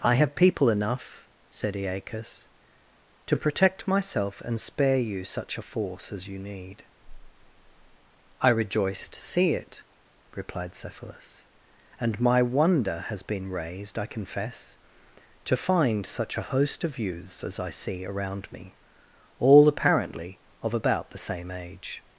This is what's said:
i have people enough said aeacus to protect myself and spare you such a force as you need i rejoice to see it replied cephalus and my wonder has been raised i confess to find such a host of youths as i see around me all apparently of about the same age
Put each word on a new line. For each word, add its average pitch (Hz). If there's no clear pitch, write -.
i 120
have 135
people 180
enough 107
said 101
aeacus 98
to 143
protect -
myself 185
and 117
spare 135
you 104
such -
a 95
force 95
as 95
you 98
need 98
i 143
rejoice 104
to -
see 180
it -
replied 90
cephalus -
and 110
my 120
wonder 123
has 101
been 95
raised 90
i 104
confess -
to 127
find 131
such -
a 101
host 139
of 151
youths 92
as 104
i 90
see 92
around 98
me 92
all 147
apparently 101
of 113
about 110
the -
same 90
age 90